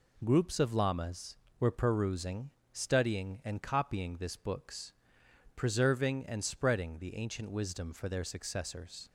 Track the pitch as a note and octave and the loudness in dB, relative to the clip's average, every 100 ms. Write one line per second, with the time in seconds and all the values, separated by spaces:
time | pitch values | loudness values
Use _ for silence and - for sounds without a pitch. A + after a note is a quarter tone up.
0 | _ - A2 C#3+ F3 - C3 A2+ G2+ F2 | _ -6 4 6 4 0 2 4 4 2
1 | E2+ F2 - - _ _ A#2+ - B2 A2 | -2 -6 -12 -16 _ _ 2 4 2 4
2 | G2 F#2 F2+ G2 C3+ _ _ - - C3+ | 2 2 -2 -6 -8 _ _ -10 2 4
3 | A#2 G#2 F#2+ G2 A2 G#2 - C#3 C3+ G2 | 4 0 -4 -6 -4 -4 0 0 0 -2
4 | F2+ F2 F2+ - G#2 F#2 - - - _ | -2 -4 -6 -4 -4 -4 -6 -12 -12 _
5 | _ _ _ - - - B2 G#2+ C3 B2+ | _ _ _ -20 -20 -4 -2 4 4 4
6 | C3+ C3+ - A2 - - C3 A2+ E2 D#2+ | 0 -2 -4 -4 -4 0 2 2 -2 -6
7 | F2+ - A2+ - G#2 G2+ G2 F2+ E2 D#2+ | -8 -6 -6 -6 -6 -4 -4 -4 -8 -4
8 | G2 F#2 E2+ F2 - G2+ - F2 E2 - | -4 -2 -4 -6 -4 -4 -4 -8 -12 -14
9 | - | -14